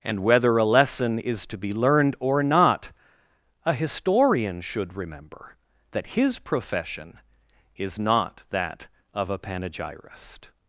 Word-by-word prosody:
And 105 -4 -4
whether 120 +2 +5
a 110 - +4
lesson 120 0 +3
is 115 -6 -4
to 110 - -9
be 100 +1 -6
learned 140 +5 +3
or 135 +3 +1
not, 160 +5 +4 0.7
a - - +2
historian 160 - +1
should 90 +1 -6
remember 75 -5 -13 0.4
that - - -5
his 255 +3 0
profession - - -6 0.6
is 95 +2 -7
not 110 +2 0
that - - -5 0.3
of - - -4
a 100 - -3
panegyrist. 90 -3 -10
115 Hz, 130 wpm, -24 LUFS, 95-140 Hz, 0.7 s, whether